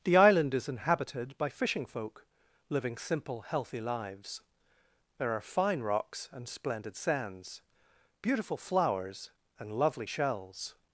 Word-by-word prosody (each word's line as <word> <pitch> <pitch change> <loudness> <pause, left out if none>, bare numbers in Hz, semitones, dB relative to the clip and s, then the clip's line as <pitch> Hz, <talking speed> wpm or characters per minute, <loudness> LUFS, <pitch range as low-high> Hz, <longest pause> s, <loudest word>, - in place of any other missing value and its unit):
The 180 0 +7
island 175 -9 +10
is 130 - -1
inhabited 135 -2 -1
by 150 - 0
fishing 235 - 0
folk, 110 -2 -9 0.4
living 125 -5 -1
simple 135 -5 -3
healthy 130 -6 -3
lives. 110 -4 -5 0.8
There 115 - 0
are 110 -1 -1
fine 185 - +1
rocks 105 -1 -2
and 120 -3 -11
splendid 110 -5 -5
sands; 105 - -3 0.6
beautiful 230 0 0
flowers 95 - 0 0.3
and 105 - -10
lovely 125 -2 +1
shells. 100 -9 -3
125 Hz, 125 wpm, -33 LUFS, 110-155 Hz, 0.8 s, island